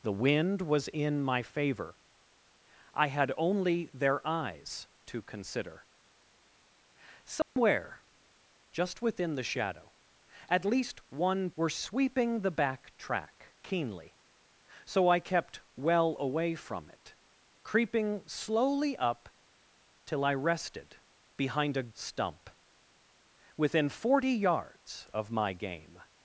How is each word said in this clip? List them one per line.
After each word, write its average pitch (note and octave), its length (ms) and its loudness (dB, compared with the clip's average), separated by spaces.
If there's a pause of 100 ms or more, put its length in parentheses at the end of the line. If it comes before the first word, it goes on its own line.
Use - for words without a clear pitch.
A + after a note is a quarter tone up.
The A2 80 0
wind D3+ 520 2
was D3 240 0
in D3 340 -2
my B2+ 220 0
favor; B2 560 -4 (920)
I D3+ 160 2
had C#3 300 2
only F3 560 2
their C3+ 320 2
eyes C3 640 -4 (180)
to A2+ 160 -8
consider. F#2+ 640 -10 (1400)
Somewhere, - 760 0 (720)
just - 320 -2
within F3+ 300 0
the C3+ 100 -4
shadow, G#2 480 -4 (580)
at F3+ 160 2
least A#3+ 360 0 (100)
one F#3 440 0
were D#3+ 260 0
sweeping A#3 580 0
the F#3+ 100 0
back C#3+ 480 -2
track - 640 -6
keenly; G#2+ 540 -6 (680)
so F3+ 240 2
I F3 120 6
kept - 420 -2 (140)
well E3 420 4
away D#3+ 380 0
from E2+ 340 -8
it, - 240 -20 (480)
creeping G#3+ 640 0
slowly C#4 680 0
up A#2+ 340 -2 (760)
till C#3 180 0
I C#3 100 2
rested C#3 600 -2 (400)
behind C3+ 400 0
a B2 180 -2
stump - 580 -6 (1080)
within D3+ 320 4
forty C4 440 2
yards - 840 -2
of G#2+ 160 -2
my G#2 240 2
game. F2 480 -10 (220)